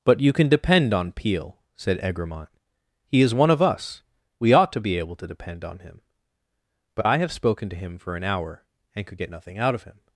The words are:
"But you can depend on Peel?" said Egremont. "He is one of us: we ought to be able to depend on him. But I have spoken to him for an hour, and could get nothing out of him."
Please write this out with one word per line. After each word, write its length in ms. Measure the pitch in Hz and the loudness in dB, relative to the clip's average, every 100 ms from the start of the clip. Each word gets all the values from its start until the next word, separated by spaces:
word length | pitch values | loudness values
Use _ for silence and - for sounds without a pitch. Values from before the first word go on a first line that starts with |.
"But 160 | - 123 | 4 4
you 140 | 139 | 4
can 160 | 147 151 | 4 4
depend 440 | 147 - 185 131 | 4 4 4 4
on 180 | 98 87 | 2 0
Peel?" 480 | - 110 90 73 _ _ | -4 -2 -2 -4 _ _
said 240 | _ - 92 | _ -4 -2
Egremont. 480 | 92 85 82 80 78 _ _ _ _ _ | -2 -4 -8 -10 -14 _ _ _ _ _
"He 160 | _ 131 | _ 2
is 140 | 131 | 4
one 160 | 120 156 | 4 4
of 100 | 151 | 4
us: 400 | 180 - - - _ _ _ _ | 2 0 -10 -16 _ _ _ _
we 140 | 117 | 4
ought 200 | 139 190 | 6 4
to 80 | 123 | -2
be 160 | 104 87 | -2 -2
able 180 | 80 | -4
to 120 | 87 87 | -8 -12
depend 360 | 87 - 85 | -10 -12 -12
on 160 | 87 92 | -12 -12
him. 220 | 90 82 _ _ _ _ _ _ _ _ _ | -18 -20 _ _ _ _ _ _ _ _ _
But 100 | - | -4
I 120 | 107 143 | 0 0
have 120 | 175 | -2
spoken 380 | - 117 107 101 | -2 -2 -2 -6
to 60 | |
him 240 | 87 92 87 | -10 -12 -10
for 160 | - | -8
an 80 | 87 | -6
hour, 420 | 95 95 80 80 _ _ _ | -2 -4 -4 -12 _ _ _
and 100 | 104 | -12
could 140 | 101 92 | -12 -10
get 160 | 87 | -10
nothing 260 | 85 - 95 | -10 -14 -4
out 180 | 127 | -4
of 100 | 120 | -4
him." 160 | - _ _ | -10 _ _